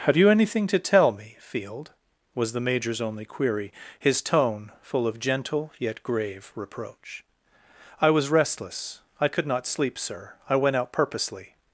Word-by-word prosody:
"Have 145 Hz, +1 st, +4 dB
you 200 Hz, +4 st, +9 dB
anything 215 Hz, 0 st, +4 dB
to 190 Hz, -1 st, +2 dB
tell 190 Hz, -2 st, +6 dB
me, 105 Hz, +1 st, -16 dB
Field?" -, -, -9 dB, 0.4 s
was 115 Hz, -1 st, -2 dB
the 120 Hz, -, -2 dB
major's 120 Hz, -2 st, -1 dB
only 110 Hz, -1 st, -6 dB
query, 105 Hz, -6 st, -2 dB, 0.3 s
his 135 Hz, -1 st, +2 dB
tone 105 Hz, -4 st, +1 dB
full 130 Hz, -4 st, -2 dB
of 115 Hz, 0 st, -3 dB
gentle 135 Hz, +5 st, -2 dB
yet 115 Hz, -3 st, -5 dB
grave 105 Hz, -5 st, -5 dB
reproach. -, -, -11 dB, 0.7 s
"I 155 Hz, -, +6 dB
was 150 Hz, -2 st, +3 dB
restless. 155 Hz, -2 st, 0 dB, 0.2 s
I 145 Hz, -, +4 dB
could 170 Hz, +1 st, -2 dB
not 125 Hz, -2 st, -2 dB
sleep, 140 Hz, -5 st, -2 dB
sir. -, -, -7 dB, 0.2 s
I 135 Hz, -, +3 dB
went 135 Hz, 0 st, +3 dB
out 125 Hz, 0 st, -1 dB
purposely." -, -, -2 dB
130 Hz, 165 wpm, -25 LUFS, 115-150 Hz, 0.7 s, you